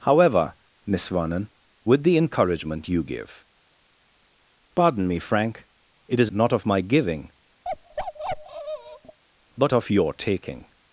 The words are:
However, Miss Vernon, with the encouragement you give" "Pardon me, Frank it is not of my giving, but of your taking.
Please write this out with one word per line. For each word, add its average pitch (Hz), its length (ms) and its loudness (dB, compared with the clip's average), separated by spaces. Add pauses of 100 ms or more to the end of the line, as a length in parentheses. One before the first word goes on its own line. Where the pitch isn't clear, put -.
However, 139 540 4 (300)
Miss 95 240 0
Vernon, 87 400 -4 (360)
with 139 180 4
the 170 140 4
encouragement 85 720 0
you 87 140 0
give" 62 420 -12 (1300)
"Pardon 143 340 2
me, 85 120 0
Frank 110 480 -2 (400)
it 123 120 0
is 117 120 2
not 110 220 2
of 113 140 -2
my 98 160 2
giving, 98 500 -2 (2250)
but 139 140 0
of 120 180 -2
your 90 240 0
taking. 71 520 -8 (260)